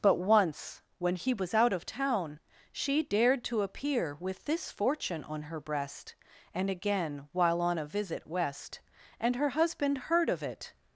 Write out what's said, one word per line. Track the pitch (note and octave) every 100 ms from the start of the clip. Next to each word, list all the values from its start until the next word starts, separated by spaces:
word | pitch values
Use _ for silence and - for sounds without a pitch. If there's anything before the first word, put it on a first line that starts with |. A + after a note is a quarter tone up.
But | G3+
once, | D#3 F#3 G#3+ F3+ - - - _ _
when | F3
he | F3+ C4
was | A3 F3+
out | A3 A#3
of | F#3
town, | - A#3+ C#4 A3 D#3 D3+ _ _ _
she | - - C#4
dared | D4 G#3 A#3+ C4
to | - A3+
appear | G3 - D4 C4+ D#3+
with | D3 F#3 F#3
this | - E4 -
fortune | - G#3+ D4 - D#3+
on | - D3+
her | D3+ D#3+
breast, | D3+ D3 C#3+ - - - _ - -
and | F3+ G3
again | F#3 G#3 G3+ D#3+ C#3+ C#3+
while | F3+ F3 E3+
on | F3 E3+
a |
visit | D3 G3 F#3+ D3
West, | - F3 D#3 C#3+ - - _ - - -
and | A#3+
her | B3 C#4+
husband | B3 E4 - C#4+ C4+ -
heard | E4+ D4+
of | E3
it. | C#3 A2+ - _ _